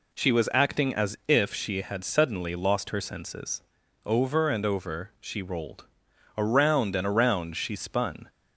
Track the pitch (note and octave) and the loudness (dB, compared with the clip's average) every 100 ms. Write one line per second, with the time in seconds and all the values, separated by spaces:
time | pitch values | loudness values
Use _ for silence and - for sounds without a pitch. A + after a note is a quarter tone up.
0 | _ - C#3 A#2 G#2+ B2+ C#3 - C3+ - | _ -2 2 4 4 2 2 2 0 0
1 | G#2 G#2+ - C#3 G2+ - - F#2+ - G2 | -2 -2 2 2 2 -4 -4 -4 -4 -8
2 | - - B2 G2 E2+ F2 F#2+ G2+ - G#2 | -2 2 2 0 -4 0 2 2 0 -6
3 | - F2 - - - - _ _ _ _ | -6 -10 -10 -10 -10 -10 _ _ _ _
4 | - A2+ C3 D3+ D#3 A2+ G#2 G2 F2+ D#2+ | 0 2 2 0 0 0 0 0 -2 -6
5 | F#2 _ - G#2 F#2 F2 D2 A1+ - _ | -8 _ -8 -8 -4 -6 -6 -12 -20 _
6 | _ _ _ - G#2+ B2+ D3 D3+ G#2 F#2 | _ _ _ -2 4 4 6 2 2 0
7 | G2 G2+ B2 F#2+ E2 E2 - G2+ - B2 | 0 4 4 2 -2 -6 -8 -8 -4 -2
8 | A2 D#2 - _ _ | -4 -6 -16 _ _